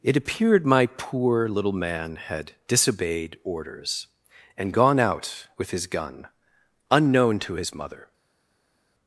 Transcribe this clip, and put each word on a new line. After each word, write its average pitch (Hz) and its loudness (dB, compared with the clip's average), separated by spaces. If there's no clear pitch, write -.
(It 135 2
appeared 202 2
my 131 6
poor 120 -2
little 101 -2
man 82 -4
had 78 -10
disobeyed 85 -2
orders, - -10
and 95 -6
gone 131 4
out - -2
with - -6
his 90 -6
gun, 71 -8
unknown 127 4
to 95 -8
his 85 -6
mother.) - -12